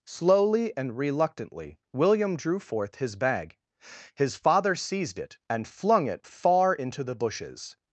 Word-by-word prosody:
Slowly 205 +5 +3
and 130 -3 -6
reluctantly 140 - -3 0.2
William 195 +7 +3
drew 165 +5 -2
forth 105 - -6
his 130 -6 -5
bag. 100 -8 -2 0.6
His 140 -3 0
father 190 +4 +3
seized 190 +1 -4
it 460 -3 -11
and 110 0 -3
flung 220 +2 +2
it - - -7
far 185 +1 +3
into 130 -2 -6
the 125 -1 -7
bushes. 110 - -7
155 Hz, 145 wpm, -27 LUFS, 125-190 Hz, 0.6 s, Slowly